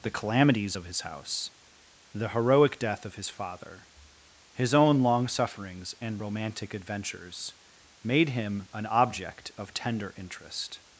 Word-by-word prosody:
The 115 - -3
calamities 110 -3 +3
of 95 -3 -8
his 90 -1 -3
house, - - -5 0.6
the 110 +2 -3
heroic 130 +7 +5
death 105 -6 -3
of - - -11
his - - -5
father, - - -11 0.7
his 125 +1 0
own 145 -2 +8
long 120 0 +4
sufferings 95 -7 -4
and 110 -3 -6
romantic 105 0 -6
adventures, 95 -3 -7 0.5
made 140 +7 +4
him 105 -5 -4
an 110 0 -6
object - - +1
of - - -11
tender 110 -5 -4
interest. 90 -2 -8
110 Hz, 135 wpm, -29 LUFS, 100-125 Hz, 0.7 s, own